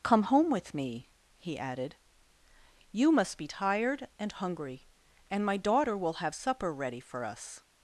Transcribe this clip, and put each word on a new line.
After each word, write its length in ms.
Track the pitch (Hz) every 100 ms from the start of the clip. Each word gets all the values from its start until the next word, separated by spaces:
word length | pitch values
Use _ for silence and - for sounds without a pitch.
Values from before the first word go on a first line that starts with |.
"Come 200 | - 220
home 280 | 196 269 330
with 240 | 214 -
me," 360 | 151 131 117 - _ _ _
he 200 | 175 151
added; 380 | 135 127 135 - _ _ _ _ _ - - _ -
"you 220 | 202 302
must 240 | 294 185 -
be 120 |
tired 640 | 151 - 196 202 240 277 - -
and 120 | 208
hungry, 560 | - 185 165 139 131 - _ _ _ _
and 120 | 202
my 140 | 208 196
daughter 400 | 208 247 294 202
will 240 | 170 156
have 140 | 170
supper 400 | - 262 262 185
ready 260 | 139 131 120
for 240 | - 127
us." 380 | 113 110 - - _ _